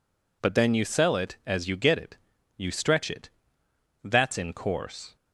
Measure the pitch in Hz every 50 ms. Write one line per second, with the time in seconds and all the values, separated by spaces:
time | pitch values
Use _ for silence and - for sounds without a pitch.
0 | _ _ _ _ _ _ _ _ - 98 98 120 117 117 117 113 107 - - -
1 | 156 180 123 92 92 92 - _ _ - 95 92 87 92 95 92 - 143 165 -
2 | - - - _ _ _ _ _ _ _ _ - 95 90 - - - - 156 151
3 | - - - - - - _ _ _ _ _ _ _ _ _ _ _ _ _ _
4 | - 101 107 120 131 - - - 90 85 82 - - 104 87 76 50 - - -
5 | - - _ _ _ _